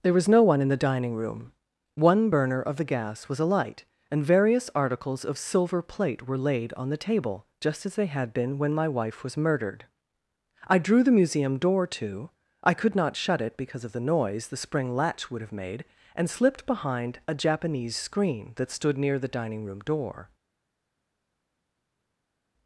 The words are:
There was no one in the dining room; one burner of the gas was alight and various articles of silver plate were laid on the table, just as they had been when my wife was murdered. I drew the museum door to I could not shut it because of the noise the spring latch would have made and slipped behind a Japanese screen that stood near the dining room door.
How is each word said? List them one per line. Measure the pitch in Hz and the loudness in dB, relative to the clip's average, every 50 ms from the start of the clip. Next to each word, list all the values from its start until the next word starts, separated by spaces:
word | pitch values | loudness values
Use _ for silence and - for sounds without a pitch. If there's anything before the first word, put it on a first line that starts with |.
| - | 2
There | 180 175 | 4 2
was | 180 165 | 4 6
no | 196 220 233 | 8 8 8
one | 226 190 151 139 | 8 8 6 4
in | 139 135 | 4 2
the | 139 127 - | 2 2 2
dining | 135 131 127 123 120 117 | 0 2 0 -2 -2 -4
room; | 110 113 110 110 110 117 120 _ _ _ _ _ _ _ _ _ | -4 -4 -4 -6 -8 -12 -16 _ _ _ _ _ _ _ _ _
one | 151 156 170 185 214 226 220 | 4 6 6 6 6 4 4
burner | 175 143 135 131 127 131 | 4 2 2 2 0 -2
of | - - 143 | -2 -4 -4
the | 139 160 | -4 -2
gas | 135 135 120 110 107 107 - - | -2 -2 -4 -2 -6 -8 -10 -8
was | - 139 | -8 -2
alight | 127 160 170 202 190 127 107 - - - _ _ _ _ _ | -2 0 2 2 0 0 -2 -6 -14 -20 _ _ _ _ _
and | 147 151 147 | -2 -2 2
various | 143 175 190 202 220 233 247 247 - _ | 4 6 6 6 6 4 2 0 -2 _
articles | 147 139 127 123 - - 139 131 131 - | 0 0 0 -2 -2 -4 -6 -6 -4 -4
of | - 139 | -6 -6
silver | - - - - 185 180 170 185 175 | -6 -6 0 2 2 2 2 0 -2
plate | 170 - - - 202 151 113 - 127 | -4 -4 -4 -2 -2 -2 -2 -4 -6
were | 123 131 | -6 -4
laid | 131 131 147 139 120 117 117 | -2 0 0 0 0 -2 -6
on | - - 127 | -8 -8 -4
the | 135 147 151 - | -4 -4 -4 -2
table, | 196 226 208 131 117 95 107 - _ _ _ | -2 -2 0 0 -2 -6 -6 -12 _ _ _
just | - 156 151 - - | -4 -4 -4 -2 -8
as | 196 - | -6 -2
they | - 208 | -2 -4
had | 170 143 139 127 117 | -2 -2 -4 -4 -2
been | - 127 120 127 139 | -2 -2 -2 -2 -2
when | 139 147 147 151 | -2 0 0 0
my | 156 160 | 0 0
wife | 160 135 120 113 110 - - - | 0 0 -2 -2 -4 -6 -8 -12
was | 127 - | -8 -4
murdered. | 151 151 160 156 123 113 98 - - - _ _ _ _ _ _ _ _ _ _ _ _ _ _ _ - | -2 0 0 0 0 -2 -6 -8 -10 -20 _ _ _ _ _ _ _ _ _ _ _ _ _ _ _ 0
I | - 185 | 2 2
drew | 180 151 180 220 247 247 | 2 4 4 4 6 6
the | 269 247 208 | 6 6 6
museum | 180 156 - 151 139 135 135 | 6 4 2 0 0 0 0
door | 131 165 180 190 190 180 | 2 2 2 2 2 0
to | 175 - - 117 104 95 98 135 - _ _ _ _ _ _ - | -2 -4 -8 -6 -6 -6 -8 -10 -12 _ _ _ _ _ _ 0
I | 175 175 | 0 0
could | - - 226 - | 2 0 0 2
not | 202 165 139 - | 2 0 0 -2
shut | - - - 175 147 | -4 -2 0 0 0
it | 113 113 - | -2 -4 -4
because | - 131 - - 127 117 | -8 -10 -8 -8 -10 -10
of | 113 | -6
the | - 120 120 | -6 -4 0
noise | 135 170 160 123 98 101 113 113 | 2 2 2 2 0 -2 -6 -8
the | - 135 127 - | -8 -10 -10 -8
spring | - - 147 131 123 123 | -4 -2 -2 -2 0 -2
latch | 127 151 143 - - - - | -2 -2 -2 -4 -6 -10 -8
would | 127 113 | -8 -10
have | 110 104 | -8 -8
made | 107 101 95 92 98 123 - _ _ _ _ _ _ | -8 -8 -6 -6 -8 -10 -12 _ _ _ _ _ _
and | - 175 180 | -4 -4 -4
slipped | - - 247 269 262 - - | 0 2 2 2 2 0 -6
behind | - 247 - - 139 127 120 120 120 123 - _ | -6 -4 -2 -2 -4 -2 -2 -4 -6 -8 -8 _
a | - 160 | -6 -4
Japanese | 143 - 160 156 156 - 165 151 127 117 117 113 | 0 0 0 0 0 -2 -4 -4 -4 -4 -6 -6
screen | - - - - 202 202 180 131 107 101 - 120 | -8 -10 -6 -2 0 0 0 -2 -4 -8 -12 -6
that | - 131 - | -6 -6 -6
stood | - - - 151 139 | -4 -2 0 0 0
near | 135 143 143 139 135 | 2 0 0 0 0
the | 131 127 - | -2 -4 -4
dining | 127 113 110 110 110 107 | -4 -4 -4 -6 -6 -8
room | 101 95 101 | -8 -10 -8
door. | 104 - 156 156 131 101 - - 92 _ _ _ _ _ _ _ _ _ _ _ _ _ _ _ _ _ _ _ _ _ _ _ _ _ _ _ _ _ _ _ _ _ _ _ _ _ _ _ _ _ _ _ _ _ _ _ _ | -4 -4 -2 -2 -4 -6 -8 -12 -16 _ _ _ _ _ _ _ _ _ _ _ _ _ _ _ _ _ _ _ _ _ _ _ _ _ _ _ _ _ _ _ _ _ _ _ _ _ _ _ _ _ _ _ _ _ _ _ _